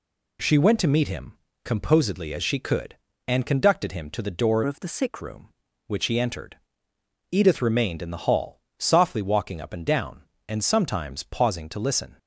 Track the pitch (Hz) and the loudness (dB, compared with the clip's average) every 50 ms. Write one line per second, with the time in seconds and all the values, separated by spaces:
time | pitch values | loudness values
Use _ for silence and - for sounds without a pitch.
0 | _ _ _ _ _ _ _ - - - 156 147 143 202 233 - - 151 139 160 | _ _ _ _ _ _ _ -8 0 2 4 6 6 4 4 4 2 2 4 2
1 | 151 - 92 71 64 - - _ _ _ _ _ _ - 120 104 - - 151 165 | 2 0 -4 -8 -8 -12 -16 _ _ _ _ _ _ -2 -2 -2 4 4 4 4
2 | 139 104 87 82 85 78 73 76 - - - 135 - - 120 82 - - - _ | 4 2 -4 -4 -6 -6 -4 -4 -2 -2 -4 -4 -2 -2 -2 -2 -2 -6 -18 _
3 | _ _ _ _ _ - 123 131 127 - 143 135 123 202 190 - - 90 82 90 | _ _ _ _ _ -2 0 0 2 0 0 4 4 4 4 4 -4 -6 -6 -6
4 | 78 73 - - 101 101 90 - 120 110 110 110 120 139 139 - - 170 - - | -8 -6 -8 -6 -6 -4 -2 0 2 2 4 2 2 0 -4 -4 -6 -6 -2 -2
5 | - - - - 87 65 52 - - - _ _ _ _ _ _ _ - 104 95 | -2 -4 -4 -8 -12 -12 -12 -14 -18 -20 _ _ _ _ _ _ _ -4 -4 -2
6 | - - 117 117 123 123 - 78 57 53 - _ _ _ _ _ _ _ _ _ | -2 0 0 0 0 -2 -4 -8 -12 -14 -18 _ _ _ _ _ _ _ _ _
7 | _ _ _ _ _ _ - 196 208 190 160 - 123 117 113 123 117 95 82 78 | _ _ _ _ _ _ 0 6 6 6 4 4 0 2 2 2 0 0 -2 -6
8 | 90 85 85 85 - - 120 87 - - - _ _ _ _ _ - - - 170 | -6 -8 -8 -4 0 2 2 2 0 -6 -14 _ _ _ _ _ 0 2 4 4
9 | 180 - - 113 98 95 104 104 - - 95 80 69 - - 87 82 80 151 135 | 4 2 0 -4 0 0 0 0 0 -4 -8 -10 -8 -10 -10 -6 -2 -2 -2 -2
10 | 90 65 - - _ _ _ _ _ - 110 110 104 - - 226 185 - - 87 | -2 -6 -12 -18 _ _ _ _ _ -6 -4 -4 -2 0 2 0 0 0 -2 -4
11 | 76 69 67 - - _ - - 123 113 95 85 78 78 - 104 107 135 147 - | -6 -6 -10 -12 -12 _ -2 0 0 0 0 -4 -8 -8 -8 -4 -4 -2 -2 -2
12 | - - - _ _ | -6 -8 -18 _ _